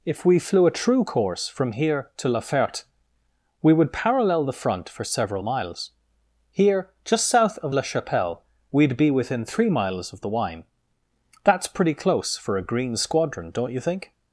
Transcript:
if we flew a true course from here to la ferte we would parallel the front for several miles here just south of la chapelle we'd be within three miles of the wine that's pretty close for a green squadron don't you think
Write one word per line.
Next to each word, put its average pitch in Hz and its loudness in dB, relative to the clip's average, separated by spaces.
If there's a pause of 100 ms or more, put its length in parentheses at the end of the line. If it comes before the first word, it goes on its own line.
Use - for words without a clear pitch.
if - -6
we 180 8
flew 185 4
a 165 6
true 247 2
course 98 -2
from 123 -4
here 143 -2
to 131 -2
la 117 0
ferte - -2 (800)
we 156 6
would 160 4
parallel 196 0
the 131 -4
front 98 -4
for - -12
several 98 -4
miles 104 -6 (600)
here 196 2 (140)
just - 0
south 226 4
of 139 -4
la 139 2
chapelle 98 -2 (300)
we'd 139 4
be 151 4
within 127 0
three 226 0
miles 95 -2
of - -18
the - -8
wine 98 -4 (800)
that's 185 2
pretty 165 0
close 147 0
for 104 -4
a 95 -2
green 120 -4
squadron 143 -2
don't 120 -4
you 127 -6
think 180 -6 (220)